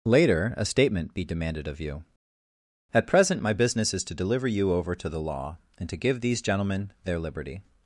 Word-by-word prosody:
Later, 115 - +5
a 105 - -1
statement 100 - +2
be 95 - -4
demanded 80 -3 -5
of 75 -1 -8
you. 75 0 -8 0.9
At 115 0 +4
present 185 +3 +5
my 110 0 +1
business 115 -2 +2
is 95 -1 -1
to - - -9
deliver 120 +8 -1
you 100 -5 +1
over 90 0 -1
to 80 - -7
the 80 0 -6
law, 75 0 -6 0.2
and - - -8
to - - -7
give 125 -1 0
these 120 -1 0
gentlemen 100 -1 -1
their 90 -2 -3
liberty." 80 +4 -8
95 Hz, 200 wpm, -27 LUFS, 80-115 Hz, 0.9 s, Later